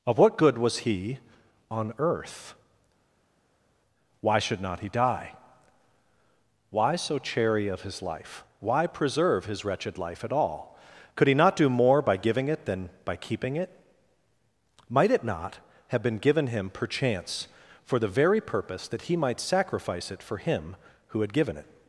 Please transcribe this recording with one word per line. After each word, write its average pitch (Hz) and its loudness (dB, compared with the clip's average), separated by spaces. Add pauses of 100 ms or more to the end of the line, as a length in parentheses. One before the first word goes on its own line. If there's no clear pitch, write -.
Of 120 2
what 214 8
good 139 6
was 117 0
he 110 -4 (500)
on 110 -6
earth; - -4 (1700)
why 107 4
should 104 -2
not 92 -6
he 104 -8
die? 120 -2 (1400)
why 110 2
so 160 -4
chary 110 0
of 92 -6
his - -10
life? 82 -10 (140)
why 139 0
preserve 147 0
his 101 -6
wretched 95 -6
life 87 -8
at 113 -6
all? 120 -4 (380)
Could 143 4
he 135 6
not 170 6
do 147 4
more 127 6
by 113 2
giving 113 0
it 156 -4
than 95 -4 (140)
by 90 -4
keeping 127 -4
it? 180 -4 (1160)
Might 156 4
it 254 0
not 87 -6 (280)
have 120 -2
been 110 -2
given 143 2
him 101 -4
perchance - -4 (380)
for 123 0
the 110 2
very 160 2
purpose - -6
that 110 -8
he 170 -2
might 131 -2
sacrifice 107 -2
it 95 -12
for 104 -8
Him 92 -4 (340)
who 110 -2
had 104 -2
given 135 0
it? - -18 (200)